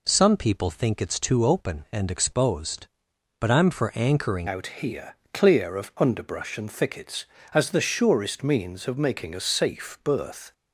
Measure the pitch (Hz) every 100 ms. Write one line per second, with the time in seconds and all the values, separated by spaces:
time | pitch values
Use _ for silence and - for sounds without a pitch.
0 | - - 202 214 113 98 90 - 117 104
1 | 95 - - 127 117 180 - 78 - 110
2 | 95 - - - 131 82 78 - - _
3 | _ _ _ _ 110 135 180 - 110 113
4 | 120 147 123 92 98 95 - - 127 -
5 | - - _ - 202 143 87 95 98 -
6 | 139 95 - 82 - - 107 - 139 -
7 | - - - - - 156 147 170 - -
8 | 233 135 101 - 139 135 90 92 - 127
9 | 147 - 82 90 - - 165 131 - -
10 | 147 131 67 - - _ _